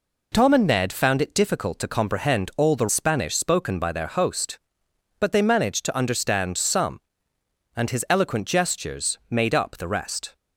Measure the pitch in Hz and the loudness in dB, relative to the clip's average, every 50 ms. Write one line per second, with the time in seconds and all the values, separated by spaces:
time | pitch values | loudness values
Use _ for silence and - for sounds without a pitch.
0 | _ _ _ _ _ _ - 214 247 277 285 269 214 160 120 95 92 92 - - | _ _ _ _ _ _ 2 4 6 6 6 6 4 4 2 2 0 -2 -2 0
1 | 135 131 131 135 143 - _ - 202 - 180 - - 92 82 _ - - - 123 | 0 2 2 2 0 0 _ 0 0 0 0 -4 -2 -6 -4 _ -8 -4 0 -2
2 | 107 98 - 95 - 143 135 104 92 - - - 147 156 151 123 120 104 - - | 0 0 -2 -2 0 0 0 0 0 -4 0 2 2 2 4 2 2 0 0 0
3 | _ 156 160 139 85 76 - - - - 175 180 180 - 95 85 85 85 82 80 | _ 0 0 0 -2 -2 -4 -4 0 0 0 0 0 -2 -2 -2 -2 -2 -2 -4
4 | 80 78 - 180 185 117 - - - - - _ _ _ _ _ _ _ _ _ | -6 -4 0 0 0 0 -2 -4 -8 -8 -8 _ _ _ _ _ _ _ _ _
5 | _ _ _ _ 208 196 - 208 208 220 233 220 147 101 90 - - - - 131 | _ _ _ _ -2 2 2 2 4 4 2 2 2 0 -2 -4 -4 -4 -2 -2
6 | 127 120 120 - - - 104 98 92 90 90 - - - - 196 131 85 65 - | 0 0 -2 -2 -2 0 0 0 0 -2 -4 -4 -2 -2 0 0 -2 -2 -6 -10
7 | _ _ _ _ _ _ _ _ _ _ _ _ _ _ _ 120 117 113 - 120 | _ _ _ _ _ _ _ _ _ _ _ _ _ _ _ -4 -4 -2 -2 -6
8 | - - 175 190 185 - - 110 98 - - 175 180 - - - - 78 69 69 | -2 0 0 0 0 0 -2 -4 -4 0 0 0 0 0 -4 -6 -8 -10 -8 -6
9 | - - - _ _ _ 117 117 117 113 147 147 98 - - - - 85 104 92 | -6 -6 -6 _ _ _ 0 0 2 2 2 0 -2 -2 -8 -10 -6 -4 -4 -4
10 | 78 - - - - - _ _ _ _ _ | -4 -6 -10 -10 -10 -12 _ _ _ _ _